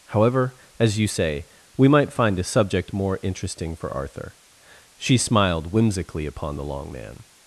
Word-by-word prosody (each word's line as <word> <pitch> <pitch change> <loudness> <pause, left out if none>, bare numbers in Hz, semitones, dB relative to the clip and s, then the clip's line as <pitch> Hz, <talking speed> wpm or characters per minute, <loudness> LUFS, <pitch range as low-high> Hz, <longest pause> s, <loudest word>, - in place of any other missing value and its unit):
However, 125 +4 +2 0.2
as 110 -2 +2
you 105 - +3
say, 75 -7 -2 0.3
we 130 - +8
might 145 0 +5
find 105 -6 +2
a - - -1
subject 95 0 0
more 95 -1 -2
interesting 95 -3 -6
for 80 - -9
Arthur." - - -9 0.6
She 130 - +3
smiled 90 -8 +2
whimsically 95 -8 0
upon 70 0 -8
the 70 - -8
long 70 -1 -9
man. - - -15
95 Hz, 160 wpm, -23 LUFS, 85-115 Hz, 0.6 s, we